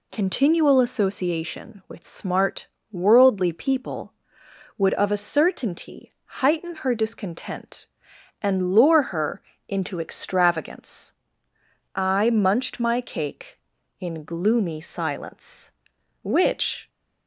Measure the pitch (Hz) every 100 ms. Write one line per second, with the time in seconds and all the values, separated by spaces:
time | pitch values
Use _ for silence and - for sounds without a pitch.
0 | _ - 190 - 285 330 302 269 247 -
1 | 196 - 180 165 160 - 82 196 _ 170
2 | - - 180 185 196 - - _ _ 185
3 | 185 240 262 196 180 165 - 262 - 123
4 | - _ _ _ - - - - 190 -
5 | 196 202 - 294 339 - 214 170 - 127
6 | - _ _ - 269 320 349 - 269 226
7 | 220 - 185 165 - 160 - - - _
8 | _ - _ _ 202 190 180 196 285 320
9 | 262 170 151 190 _ _ - 196 180 175
10 | 160 - - 185 175 170 - - - -
11 | - _ _ _ _ _ _ _ _ -
12 | 190 196 226 226 190 214 - - 233 240
13 | 247 180 147 - - _ _ _ _ _
14 | 175 160 160 170 190 233 180 156 - -
15 | 160 139 - - - - - _ _ _
16 | _ _ 190 277 349 - - - - _
17 | _ _